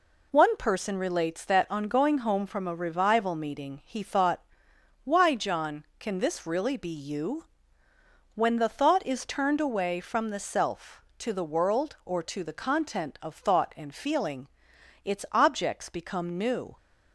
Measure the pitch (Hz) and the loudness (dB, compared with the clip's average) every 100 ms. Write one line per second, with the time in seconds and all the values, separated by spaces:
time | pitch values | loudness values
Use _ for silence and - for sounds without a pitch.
0 | _ _ _ 285 381 440 - 190 - 196 | _ _ _ 6 6 6 0 0 -2 -4
1 | 185 175 165 - - 190 - 208 208 247 | 0 0 0 -4 2 2 4 -4 0 2
2 | 294 294 226 196 196 202 185 170 175 165 | 2 2 0 -2 -2 -6 -6 -4 -4 0
3 | 196 226 190 160 151 143 139 139 - 220 | 4 4 2 -4 -6 -8 -10 -12 -10 -10
4 | 190 202 180 160 _ _ _ _ _ _ | -2 2 2 2 _ _ _ _ _ _
5 | - 330 359 240 202 170 156 147 - _ | 0 4 4 2 -2 -2 -2 -6 -14 _
6 | 220 185 233 - - 170 220 262 175 156 | -6 -2 -2 -2 -4 -2 0 -4 -6 -8
7 | 139 147 165 311 - _ _ _ _ _ | -6 -4 -2 -4 -10 _ _ _ _ _
8 | _ _ _ - 226 233 226 - 277 381 | _ _ _ 0 0 2 0 4 4 4
9 | - 254 - - 277 294 294 220 180 180 | 2 -4 -4 -2 0 2 0 0 0 -2
10 | - 233 220 202 - 208 151 98 - - | -2 -4 -2 -6 -4 0 0 -2 -14 -20
11 | _ _ 247 190 160 160 185 226 294 - | _ _ -6 -4 -2 0 2 2 -2 -8
12 | - 180 - 202 160 - - 302 302 202 | -6 -4 -4 -8 -8 -6 -2 -2 0 -4
13 | 156 - 160 - - 175 - - 147 - | -6 -8 -12 -4 2 4 2 -6 -14 -8
14 | - 302 175 135 139 _ _ - - - | -2 -2 -2 -6 -12 _ _ -20 -20 -10
15 | - 196 - 214 302 247 156 104 - 175 | -6 -6 -2 4 4 2 -4 -4 -8 -10
16 | - 185 175 175 226 226 120 - _ _ | -6 -6 -4 -4 -2 -4 -6 -14 _ _
17 | _ | _